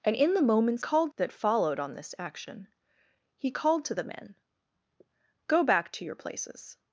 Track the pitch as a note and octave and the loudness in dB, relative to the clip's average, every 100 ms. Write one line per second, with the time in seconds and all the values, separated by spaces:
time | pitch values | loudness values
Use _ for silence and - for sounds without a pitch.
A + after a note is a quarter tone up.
0 | A3 A3+ D4+ G4 B3+ A3 A#3 A#3 - D#4 | 0 4 2 4 4 4 2 0 0 0
1 | D#4+ - E3+ - G#3+ A3+ D#3+ D3 C#3+ - | 0 -2 -6 0 0 2 2 0 -6 -8
2 | - - F3 - - - F#3+ _ _ _ | -14 -10 -10 -10 -14 -16 -18 _ _ _
3 | _ _ _ _ C4 C4 D#4 D#4+ C#4+ F#3+ | _ _ _ _ -6 0 2 2 0 -4
4 | - - - - _ _ _ _ _ _ | -6 -12 -16 -20 _ _ _ _ _ _
5 | _ _ _ _ - D#4+ C4+ F#3 F3 - | _ _ _ _ 0 2 4 2 0 -12
6 | F3 - - - - - - - _ | -10 -10 -10 -12 -14 -16 -20 -20 _